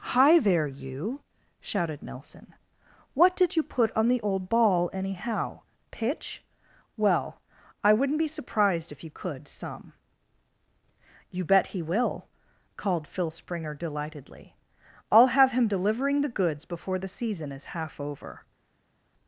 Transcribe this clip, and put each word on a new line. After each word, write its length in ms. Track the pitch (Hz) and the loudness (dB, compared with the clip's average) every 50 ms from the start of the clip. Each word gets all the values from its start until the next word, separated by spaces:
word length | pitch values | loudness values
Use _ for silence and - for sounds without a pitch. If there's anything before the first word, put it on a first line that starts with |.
| - - - | -8 -2 2
"Hi 240 | 247 269 294 339 339 | 4 6 6 6 6
there, 260 | 220 208 180 165 151 | 6 4 4 4 2
you!" 560 | 143 135 139 131 135 131 135 160 220 262 285 _ _ _ _ _ _ _ _ | -2 -4 -8 -8 -8 -6 -4 -4 -4 -6 -6 _ _ _ _ _ _ _ _
shouted 420 | - - - 202 175 160 151 143 | -12 -6 -4 -2 -2 -2 -6 -8
Nelson. 540 | - 127 127 131 - - - - - - - _ _ _ _ _ _ _ - _ _ _ _ | -8 -10 -10 -10 -12 -14 -16 -18 -20 -20 -20 _ _ _ _ _ _ _ -20 _ _ _ _
"What 220 | 254 339 370 370 | 4 4 4 6
did 200 | - 370 - - | 2 0 2 2
you 60 | 330 | -2
put 340 | 277 _ - - 233 226 - | -2 _ 0 0 0 0 2
on 120 | 214 220 | 0 0
the 120 | 233 247 247 | 2 0 0
old 280 | - 208 190 190 185 - | 0 -2 -2 -2 -2 0
ball, 400 | 226 233 233 208 185 175 175 175 - | 2 4 4 4 4 2 0 0 -2
anyhow? 680 | 190 190 190 190 175 196 240 220 180 143 120 - - _ _ _ _ _ _ | -4 -4 -4 -6 -6 -6 -4 -4 -4 -4 -6 -8 -14 _ _ _ _ _ _
Pitch? 520 | - - 226 233 320 - - - - - _ _ _ _ _ _ _ _ _ _ _ | -8 -4 -2 -2 -2 -4 -8 -12 -12 -12 _ _ _ _ _ _ _ _ _ _ _
Well, 420 | - 214 202 175 143 131 139 - _ _ _ _ _ _ - _ _ - | 0 2 2 2 2 0 -4 -12 _ _ _ _ _ _ -20 _ _ 4
I 100 | 208 214 | 4 4
wouldn't 240 | 214 269 262 302 | 4 2 0 0
be 100 | 302 320 | -2 -2
surprised 640 | 302 - - 254 - - 220 208 196 180 170 156 - | -2 -4 -8 -10 -6 0 0 2 2 2 -2 -4 -8
if 120 | 151 - - | -12 -10 -12
you 80 | 151 | -14
could, 360 | _ - - 185 143 135 151 | _ -8 -8 -6 -6 -8 -12
some." 460 | - - - - 151 127 - - 156 _ _ _ _ _ _ _ _ _ _ _ _ _ _ _ _ _ _ _ _ _ _ _ _ - - _ _ | -14 -12 -10 -8 -8 -8 -10 -12 -18 _ _ _ _ _ _ _ _ _ _ _ _ _ _ _ _ _ _ _ _ _ _ _ _ -20 -20 _ _
"You 160 | - 180 180 | -6 -6 2
bet 220 | 147 196 190 - | 4 4 4 4
he 160 | - - 185 160 | 2 -6 -6 -2
will," 440 | 151 170 226 247 180 - - - _ _ _ _ _ _ _ _ _ _ | 0 0 0 0 0 -2 -6 -12 _ _ _ _ _ _ _ _ _ _
called 280 | - - 208 180 165 151 | -4 0 0 0 0 -2
Phil 240 | - - - 180 160 | -6 -4 -2 -2 -2
Springer 460 | - - - - 180 165 160 151 151 | -4 -8 -8 -8 -6 -6 -6 -8 -6
delightedly. 800 | 143 175 160 147 147 147 156 - 147 - - - - - - _ _ _ _ _ _ _ - - - _ _ | -6 -6 -4 -4 -4 -6 -6 -8 -14 -14 -14 -18 -18 -18 -20 _ _ _ _ _ _ _ -20 -20 -20 _ _
"I'll 260 | - 220 254 254 233 | 8 8 8 8 6
have 140 | 277 269 254 | 4 4 4
him 160 | 220 254 240 | 4 2 2
delivering 540 | 208 208 180 185 208 220 233 269 277 285 285 | 2 2 0 0 0 0 0 0 0 0 0
the 140 | 285 269 - | 0 -2 0
goods 300 | - 185 165 151 147 - | 0 0 0 0 -4 -8
before 320 | _ 175 170 - 190 185 | _ -10 -8 -4 -4 -4
the 100 | 185 185 | -2 -4
season 440 | 185 - - 240 226 208 160 160 143 | -6 -6 -4 -4 -4 -4 -4 -6 -8
is 260 | 139 139 - - - | -8 -10 -12 -10 -8
half 220 | 175 160 156 - - | -8 -8 -8 -8 -8
over." 460 | 143 147 147 - - 73 - - _ _ _ _ _ _ _ _ _ _ _ _ _ _ _ _ _ | -6 -6 -6 -8 -10 -14 -14 -14 _ _ _ _ _ _ _ _ _ _ _ _ _ _ _ _ _